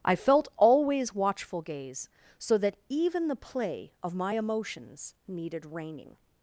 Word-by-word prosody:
I 185 Hz, -, +4 dB
felt 275 Hz, +9 st, +5 dB
always 260 Hz, +3 st, +5 dB
watchful 195 Hz, -3 st, -2 dB
gaze, 140 Hz, -5 st, -9 dB, 0.3 s
so 225 Hz, -, +3 dB
that 205 Hz, -1 st, -1 dB
even 335 Hz, +4 st, 0 dB
the 280 Hz, -, -2 dB
play 230 Hz, -4 st, -6 dB
of 180 Hz, -1 st, -6 dB
my 185 Hz, +3 st, -2 dB
emotions 220 Hz, -1 st, -5 dB
needed 165 Hz, -3 st, -8 dB
reining. 155 Hz, -3 st, -12 dB
200 Hz, 140 wpm, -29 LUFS, 170-260 Hz, 0.3 s, felt